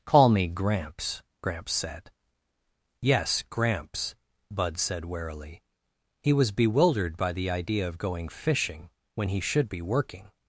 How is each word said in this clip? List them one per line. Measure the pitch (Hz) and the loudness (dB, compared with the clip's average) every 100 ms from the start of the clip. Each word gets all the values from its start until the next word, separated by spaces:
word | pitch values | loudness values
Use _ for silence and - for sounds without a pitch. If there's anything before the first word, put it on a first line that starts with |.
"Call | - 151 127 | 8 8 8
me | 104 87 | 6 2
Gramps," | 87 101 104 73 - - - _ _ | 0 0 0 -2 -8 -8 -8 _ _
Gramps | 95 82 - | -6 -6 -4
said. | - 80 80 - _ _ _ _ _ _ _ _ _ | -4 -4 -10 -16 _ _ _ _ _ _ _ _ _
"Yes, | 123 127 82 - - | 0 2 0 -4 -4
Gramps," | - 117 92 - - - - _ _ _ | 0 0 0 -4 -8 -10 -10 _ _ _
Bud | 98 87 80 | -4 -2 -2
said | - 87 85 | -4 -4 -6
warily. | 87 80 78 76 85 _ _ _ _ _ _ | -8 -8 -10 -12 -16 _ _ _ _ _ _
He | 147 | 0
was | 143 120 | 2 2
bewildered | 101 113 117 175 117 87 80 | 4 2 6 4 2 -2 -2
by | 92 | -4
the | 90 92 | -2 -2
idea | 90 87 107 90 | -2 -2 -2 -2
of | 85 | -4
going | 98 87 85 | -4 -4 -8
fishing | - - 139 - 82 82 _ _ - | -4 -2 0 -2 -8 -18 _ _ -4
when | 101 | -2
he | 98 | -2
should | - 151 117 | 0 0 -2
be | 87 | -4
working. | 85 127 - - - _ | -2 -2 -2 -10 -18 _